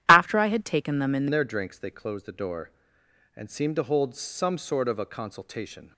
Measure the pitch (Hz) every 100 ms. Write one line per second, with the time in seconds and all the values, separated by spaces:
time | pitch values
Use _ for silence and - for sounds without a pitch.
0 | - 170 - 214 208 226 - 151 147 143
1 | 139 139 139 151 127 107 92 - 98 -
2 | 107 104 101 95 95 85 80 _ _ _
3 | _ _ _ - 110 - 147 160 139 147
4 | 139 120 - - 180 175 - 143 123 110
5 | 101 - 110 - - 117 98 - 78